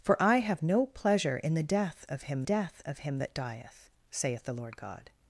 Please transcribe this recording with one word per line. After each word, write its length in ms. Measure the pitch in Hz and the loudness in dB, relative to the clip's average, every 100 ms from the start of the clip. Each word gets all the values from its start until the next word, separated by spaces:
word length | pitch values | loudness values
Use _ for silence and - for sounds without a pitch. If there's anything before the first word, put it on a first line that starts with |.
"For 200 | - - | 4 4
I 180 | 190 254 | 6 4
have 240 | 214 180 | 2 0
no 240 | 160 208 262 | 2 2 2
pleasure 500 | - 208 202 156 127 | 0 2 4 2 -2
in 160 | 156 | 0
the 100 | 160 | 0
death 420 | 156 196 190 - - | 2 0 0 -6 -10
of 140 | 139 | -8
him 200 | - 135 | -4 -4
death 400 | 131 208 180 - - | 0 0 -2 -8 -10
of 140 | 139 | -6
him 200 | 147 135 | -4 -4
that 160 | 135 | -4
dieth, 540 | - 123 113 - - - _ _ | -6 -8 -8 -14 -20 -20 _ _
saith 340 | - 135 117 | -4 -4 -4
the 80 | - | -6
Lord 240 | 120 117 113 | -8 -8 -10
God." 340 | 104 92 - _ | -12 -12 -16 _